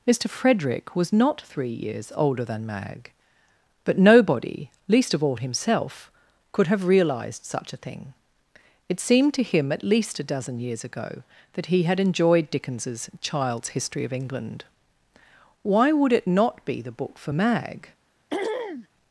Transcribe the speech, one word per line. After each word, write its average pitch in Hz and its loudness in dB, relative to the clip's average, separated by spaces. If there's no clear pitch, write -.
Mister 240 2
Frederick 185 0
was 175 0
not 254 2
three 127 -8
years 110 -8
older 135 0
than 110 -6
Mag; 104 -10
but - 2
nobody, 190 6
least 240 2
of 151 0
all 143 0
himself, 135 -4
could 196 2
have 190 0
realized 147 0
such - -8
a - -12
thing. - -14
It 180 -2
seemed 269 4
to 254 0
him 143 0
at 156 -4
least 208 0
a 147 -6
dozen 135 -6
years 120 -8
ago - -10
that - -8
he 180 2
had 185 2
enjoyed 170 4
Dickens's" 123 -6
Child's 127 -4
History - -6
of 123 -6
England." 123 -8
Why 220 2
would 285 2
it 233 2
not 196 0
be 120 -6
the 117 -10
book - -10
for 147 -8
Mag 202 -2